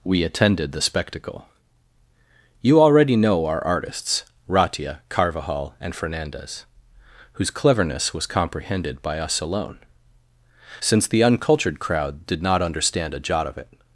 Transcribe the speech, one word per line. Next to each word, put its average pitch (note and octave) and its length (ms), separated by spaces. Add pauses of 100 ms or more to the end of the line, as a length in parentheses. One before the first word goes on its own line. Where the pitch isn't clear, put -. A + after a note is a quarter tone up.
"We F#2 200
attended E2 480
the D2+ 100
spectacle. - 640 (1160)
You D3+ 180
already D3 340
know G#2 300
our D#2+ 180
artists, - 600 (260)
Ratia, E2+ 500 (100)
Carvajal, D#2+ 720
and E2+ 140
Fernandez, D#2 720 (680)
whose - 180
cleverness F#2+ 640
was D#2+ 140
comprehended E2 760
by D#2 180
us D#2+ 220
alone, F2+ 380 (1000)
since - 260
the A2+ 180
uncultured A#2+ 560
crowd D2+ 460
did D#2+ 160
not F#2 220
understand E2 500
a C#2+ 60
jot D#2+ 280
of C#2+ 100
it. C2+ 140 (240)